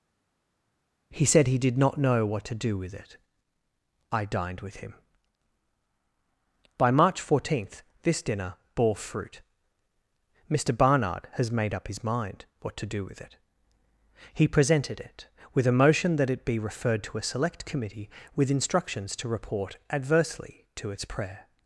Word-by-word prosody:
He 145 - +2
said 155 0 +8
he 130 0 +2
did 130 -1 +1
not 135 +1 +3
know 125 -6 +3
what 105 0 -4
to - - -6
do 110 -2 -3
with 95 +1 -9
it. 100 - -17 0.9
I 115 -2 -1
dined 90 -2 -5
with 95 - -12
him." - - -14 1.8
By 125 -1 +5
March 165 +7 +5
fourteenth 140 -7 -1 0.2
this 170 0 +1
dinner 100 - -4 0.2
bore 115 -4 +3
fruit. - - -9 1.1
Mister - - 0
Barnard 130 0 +3
has 125 -4 -1
made 110 -4 -1
up 95 - -7
his 105 +3 -9
mind 110 -3 -4 0.2
"what - - -9
to 110 - -7
do 100 -2 -5
with - - -15
it." - - -19 1.0
He 155 - +4
presented 150 -1 +3
it, - - -16 0.2
with 130 -2 +2
a 125 - +5
motion 155 +6 +5
that 135 -2 +2
it 130 - -3
be 120 -4 -1
referred 110 0 -2
to 110 - -8
a 110 - -7
select 160 +7 -2
committee 110 - -7 0.3
with 140 -1 +2
instructions 140 - -1
to 125 - -6
report 100 -3 -5
adversely 150 +3 -1
to 105 - -7
its 100 - -7
prayer. - - -9
120 Hz, 155 wpm, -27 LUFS, 105-140 Hz, 1.8 s, said